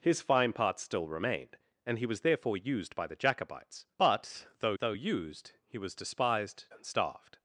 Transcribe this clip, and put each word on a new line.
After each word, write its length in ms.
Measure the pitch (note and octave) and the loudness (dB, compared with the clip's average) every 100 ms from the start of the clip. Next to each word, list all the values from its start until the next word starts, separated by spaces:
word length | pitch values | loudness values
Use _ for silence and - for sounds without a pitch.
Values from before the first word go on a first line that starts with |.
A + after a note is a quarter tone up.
His 180 | E3+ D#3+ | 4 2
fine 320 | - C3 B2 | 6 6 6
parts 300 | - G#2 - | 4 0 0
still 260 | - G2 D#2+ | -4 -4 -2
remained; 500 | D#2+ A#2 E2+ A#2 - _ _ | -2 -2 -2 -6 -20 _ _
and 140 | - A2+ | -6 -4
he 80 | A#2 | -2
was 140 | G#2+ | 0
therefore 360 | E3 D#3 B2 G2 | 0 2 0 -2
used 380 | A2+ B2 E2+ | -2 -4 -4
by 100 | - | -6
the 100 | E2+ | -8
Jacobites; 720 | - C3+ B2+ - - - - - - | 0 0 0 -6 -10 -14 -20 -20 2
but, 500 | F3 G#2 - - - _ | 4 4 -2 -16 -18 _
though 140 | A2+ G2+ | -2 0
though 140 | A#2 | -2
used, 600 | G#2+ F3 C#3+ D#2+ D2+ - _ | -2 -2 -2 -4 -12 -18 _
he 140 | _ A#2 | _ -8
was 160 | F#2+ | -8
despised, 720 | - F#2 - B2 A2 G#2 - - | -8 -12 0 2 2 -2 -10 -20
and 120 | - | -18
starved. 520 | - A#2 D#2+ - _ - | -2 0 0 -2 _ -20